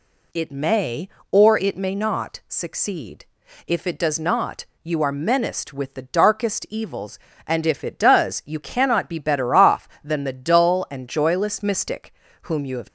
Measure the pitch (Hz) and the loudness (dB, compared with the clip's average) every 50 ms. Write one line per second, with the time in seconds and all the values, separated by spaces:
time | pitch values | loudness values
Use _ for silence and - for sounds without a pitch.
0 | _ _ _ _ _ _ _ 165 160 - 143 135 147 165 214 214 170 123 117 139 | _ _ _ _ _ _ _ -6 -6 -4 -6 -4 -2 0 0 0 0 -2 -6 -6
1 | 185 - _ _ - _ - 196 208 220 220 - 190 196 - - 196 190 196 202 | -8 -10 _ _ -10 _ 6 6 8 8 6 4 0 -2 -2 -2 -4 -4 -2 -2
2 | 214 220 190 123 110 - - - _ _ - - - 165 - - - 214 190 165 | -2 -2 -2 -4 -6 -8 -12 -20 _ _ -8 -8 -8 -8 -6 -6 -6 -6 -6 -6
3 | 120 92 73 - - _ _ _ _ _ - - - - 170 165 - 185 156 - | -8 -10 -14 -16 -20 _ _ _ _ _ -20 -20 -4 -2 -2 -2 0 -4 -2 0
4 | 180 160 151 - 156 165 214 247 175 110 - - - _ _ _ _ 160 170 156 | -2 -2 -2 0 -2 0 0 0 -2 -6 -8 -12 -18 _ _ _ _ -4 -2 0
5 | 151 139 143 143 151 202 254 277 226 113 - - - - 139 139 139 - _ - | 0 0 0 -2 0 0 0 0 0 -4 -6 -8 -12 -10 -8 -8 -8 -6 _ -14
6 | 131 - - 170 170 208 214 - - 220 - - - _ 214 220 220 175 131 107 | -12 -2 2 4 4 4 4 2 -4 -4 -4 -6 -10 _ -8 -8 -8 -6 -6 -8
7 | 104 104 - - _ _ _ _ - - 165 165 156 160 143 - - 120 - _ | -8 -10 -12 -18 _ _ _ _ -4 -2 -2 0 2 0 0 0 -4 -8 -4 _
8 | 208 247 269 170 123 98 - - _ - 156 147 - - - 240 262 269 240 190 | 4 6 6 6 4 0 -4 -8 _ -8 -10 -10 -8 -6 -2 -2 0 2 0 -2
9 | 135 - 165 156 143 156 147 135 127 120 139 175 202 160 101 - - - - - | -2 -4 -8 -4 -2 -2 0 0 0 2 6 6 6 6 4 2 -6 -20 -20 -20
10 | - 147 156 143 143 139 131 131 127 160 170 170 170 170 180 185 - _ 139 131 | -6 -4 -4 -2 -2 -6 -8 -6 2 4 6 6 6 4 2 0 -2 _ -8 -10
11 | 127 123 - 156 147 160 175 185 208 208 - - - 202 196 - - - - - | -10 -6 -2 0 2 2 2 0 -2 -4 -6 -4 -2 -2 -2 -2 -4 -6 -6 -8
12 | - - _ _ _ _ _ _ - - 165 151 143 135 131 123 - - | -8 -20 _ _ _ _ _ _ -6 -4 -4 -4 -2 -4 -6 -8 -8 -10